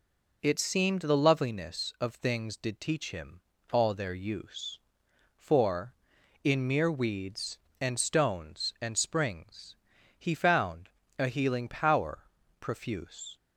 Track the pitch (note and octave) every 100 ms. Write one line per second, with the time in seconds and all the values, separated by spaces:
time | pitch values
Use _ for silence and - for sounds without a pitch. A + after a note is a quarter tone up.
0 | _ _ _ _ D3 D3 - F#3+ F#3 F#3+
1 | D#3 D3 D3+ D#3+ B2+ G#2 D#2+ - - -
2 | A#2+ - B2+ A#2 A2 - A2+ G#2 - D#3
3 | - F2+ C#2+ F2 _ _ _ A#2+ A2 G2
4 | F#2+ F#2 G2 G#2 - - - - _ _
5 | _ _ _ _ - D3 G#2+ F2 A#2 _
6 | _ _ _ _ D3+ C3+ B2+ C#3+ E3 C#3+
7 | A#2+ G2 F#2+ G#2 - - _ _ C3 A#2+
8 | - D#3+ C#3 F2+ D#2 E2+ E3+ - A#2 A2
9 | - D#3+ C#3 E2 - - - - _ _
10 | _ _ - D#3 F3 E3+ G2 E2+ F2+ _
11 | _ - C3 C3 C3+ B2 A#2+ - D#3 D3
12 | D#2 - _ _ _ _ - A#2 - G2
13 | - - - - _